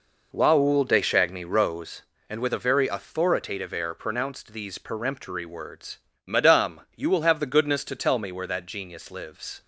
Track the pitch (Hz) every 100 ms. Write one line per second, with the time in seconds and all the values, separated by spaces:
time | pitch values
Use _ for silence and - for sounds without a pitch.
0 | _ _ _ - 135 156 143 143 127 110
1 | - 101 87 92 87 98 90 82 82 -
2 | _ _ _ 110 123 113 117 139 135 98
3 | - 156 180 131 - 101 92 90 85 85
4 | 110 117 135 - - 107 101 - - 110
5 | 120 139 - 90 85 85 80 80 - -
6 | _ _ - 113 151 147 98 80 - -
7 | 143 180 165 156 135 147 147 143 - 131
8 | 156 123 101 92 92 92 90 104 92 85
9 | - 92 82 78 - -